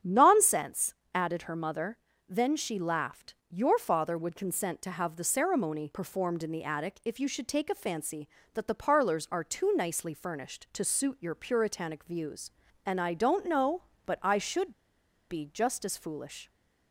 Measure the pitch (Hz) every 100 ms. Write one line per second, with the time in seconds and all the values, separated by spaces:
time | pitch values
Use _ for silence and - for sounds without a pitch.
0 | 180 208 311 427 - 165 143 - - -
1 | _ 180 175 170 - 165 160 156 175 233
2 | _ _ _ 190 254 294 - 208 170 165
3 | 135 - - _ _ 170 269 440 - 165
4 | 156 170 170 - 190 - 196 - 190 170
5 | 170 160 170 269 349 349 160 156 151 -
6 | 175 196 180 170 160 160 143 151 165 -
7 | - 226 277 - 247 294 294 392 - 165
8 | - 151 147 - _ - 214 214 - 294
9 | 226 160 - 175 160 - 190 208 170 -
10 | 170 156 180 151 131 - - - 202 -
11 | 277 - 170 156 - 240 214 - 165 156
12 | - 170 151 - - _ _ _ - 185
13 | 175 165 240 370 359 294 262 254 _ _
14 | - 175 190 202 - 339 381 - _ _
15 | _ _ _ 165 147 - 240 - 202 -
16 | 165 147 135 - - _ _ _ _